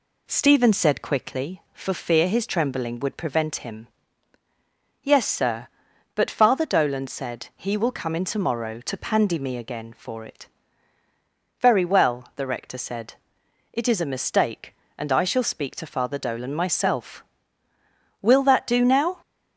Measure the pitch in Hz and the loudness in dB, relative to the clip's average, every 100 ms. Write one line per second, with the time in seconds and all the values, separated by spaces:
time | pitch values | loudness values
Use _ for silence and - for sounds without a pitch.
0 | _ _ _ - 277 285 240 202 156 135 | _ _ _ 0 4 6 6 4 2 0
1 | - 135 - 131 147 185 _ - - 180 | -2 -2 -2 -6 -6 -8 _ -8 -6 -4
2 | - 160 175 226 - 185 147 131 120 120 | 2 2 4 0 -2 -2 0 -2 -4 -4
3 | 135 - 156 160 156 - 123 107 113 _ | -6 -4 -2 -2 -2 -6 -10 -12 -16 _
4 | _ _ _ _ _ _ _ _ _ _ | _ _ _ _ _ _ _ _ _ _
5 | 269 277 - - 123 113 123 _ _ _ | 4 4 4 -2 -2 -2 -10 _ _ _
6 | _ - - - 220 254 320 175 151 139 | _ -2 -2 4 4 4 2 2 2 -2
7 | 135 - 127 120 - _ 190 208 233 247 | -6 -8 -8 -8 -14 _ -4 -2 -2 -2
8 | 165 165 185 214 160 120 113 113 - - | -4 -4 -2 -2 -2 -2 -4 -8 -10 -10
9 | - 214 208 165 135 123 113 120 113 110 | -2 2 2 0 -4 -6 -8 -10 -10 -14
10 | - 113 110 _ - _ _ _ _ _ | -12 -10 -12 _ -20 _ _ _ _ _
11 | _ _ _ _ _ _ 247 208 175 190 | _ _ _ _ _ _ 4 4 4 4
12 | 135 123 - - 135 123 - 127 - 117 | 4 0 -10 -6 -4 -4 -6 -12 -8 -8
13 | 113 - _ _ _ _ _ - 233 196 | -10 -18 _ _ _ _ _ -4 -2 0
14 | 147 131 - 202 131 - - _ _ - | -2 -4 -2 0 0 -4 -18 _ _ -10
15 | 147 135 180 254 240 - 143 - 160 139 | 0 0 2 0 -2 -4 -8 -8 -8 -4
16 | 123 139 127 117 123 151 180 - 202 135 | -4 -4 -4 -4 -6 -4 -2 0 0 -2
17 | - - _ _ _ _ _ _ _ _ | -6 -20 _ _ _ _ _ _ _ _
18 | _ _ 202 262 269 262 - 247 247 262 | _ _ 4 4 6 2 2 0 2 2
19 | 320 370 _ _ _ | 0 -6 _ _ _